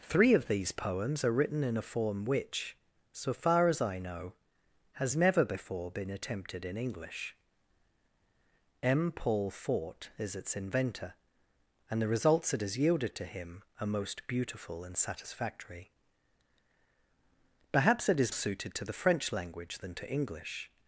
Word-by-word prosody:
Three 215 +9 +7
of - - +5
these 100 -4 0
poems 105 +10 -2
are - - +4
written 145 +4 +2
in 120 -4 0
a - - -1
form 105 -3 -2
which, 135 +3 -1 0.4
so - - -3
far 170 +1 +5
as 165 - +1
I 95 -4 0
know, 90 -1 -8 0.6
has 135 0 -1
never 180 +2 +6
before 90 -2 -6
been 95 +2 -6
attempted 95 -2 -7
in 90 +1 -6
English. 120 0 -6 1.5
M. 150 +7 +3
Paul 105 -7 0
Fort - - -4
is - - -5
its - - -3
inventor, 115 +4 -2 0.8
and 110 0 0
the 110 - +1
results 155 +9 +4
it - - 0
has 105 +2 -2
yielded 145 -5 +3
to - - -6
him 90 +1 -11 0.2
are 110 - -3
most 105 -1 -3
beautiful 125 -8 -4
and 90 0 -12
satisfactory. 90 +1 -3 1.8
Perhaps 235 0 +5
it 185 -7 +5
is 115 -5 +3
suited 100 -3 -3
to - - -3
the - - -5
French 170 -9 +3
language 85 -3 -6
than 90 -2 -10
to - - -9
English. 140 0 -4
110 Hz, 150 wpm, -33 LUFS, 95-145 Hz, 1.8 s, Three